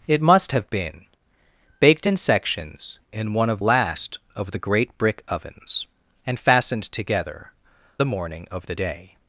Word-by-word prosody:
It 150 -1 +3
must 180 +2 +6
have 130 -6 -1
been 95 -7 -6 0.7
baked 155 +5 +6
in 200 -1 +2
sections, 75 - 0
in 110 0 -6
one 115 +1 +1
of 110 -3 -3
last 115 +3 +1 0.2
of - - -7
the - - -6
great 110 +4 -1
brick 110 -1 -1
ovens, - - -4 0.4
and 125 -2 -4
fastened 125 -4 +3
together - - -5 0.5
the 140 - +3
morning 85 -10 -6
of - - -10
the - - -7
day. 90 +2 -7
115 Hz, 155 wpm, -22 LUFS, 100-140 Hz, 0.7 s, must